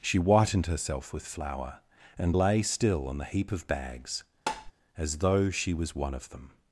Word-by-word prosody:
She - - +2
whitened 100 -1 +6
herself 85 -3 -4
with - - -6
flour, 65 -2 -7 0.4
and 85 0 +1
lay 95 +4 +4
still 100 - +1
on 70 +2 -6
the 70 - -6
heap 100 - -3
of 95 -6 -5
bags, 65 -3 -5 0.7
as 75 -1 -3
though 95 +2 +4
she 90 -1 0
was 80 -1 -4
one 70 -1 -3
of 65 - -11
them. 65 +2 -17
85 Hz, 180 wpm, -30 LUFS, 70-95 Hz, 0.7 s, whitened